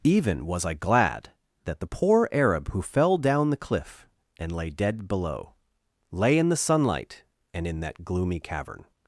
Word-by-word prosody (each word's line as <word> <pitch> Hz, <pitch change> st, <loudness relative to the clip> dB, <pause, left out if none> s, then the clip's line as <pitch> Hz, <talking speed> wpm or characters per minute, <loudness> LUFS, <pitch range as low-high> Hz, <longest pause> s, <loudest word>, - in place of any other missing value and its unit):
Even 165 Hz, -, +2 dB
was 90 Hz, 0 st, -3 dB
I 85 Hz, -, -2 dB
glad 75 Hz, -, +2 dB, 0.4 s
that -, -, -7 dB
the -, -, -7 dB
poor 220 Hz, +5 st, +3 dB
Arab 125 Hz, -, +2 dB
who 95 Hz, -, -3 dB
fell 160 Hz, -, +3 dB
down 145 Hz, 0 st, +2 dB
the 145 Hz, -, 0 dB
cliff -, -, -6 dB, 0.3 s
and 85 Hz, 0 st, -7 dB
lay 85 Hz, -1 st, -5 dB
dead 100 Hz, +5 st, -3 dB
below, 90 Hz, -9 st, -5 dB, 0.5 s
lay 115 Hz, -, +3 dB
in 165 Hz, +1 st, +4 dB
the 170 Hz, -, +3 dB
sunlight 155 Hz, -5 st, 0 dB, 0.3 s
and 85 Hz, 0 st, -5 dB
in 80 Hz, -1 st, -6 dB
that 80 Hz, +2 st, -9 dB
gloomy 90 Hz, -2 st, -2 dB
cavern. -, -, -9 dB
100 Hz, 170 wpm, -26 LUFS, -, 0.5 s, in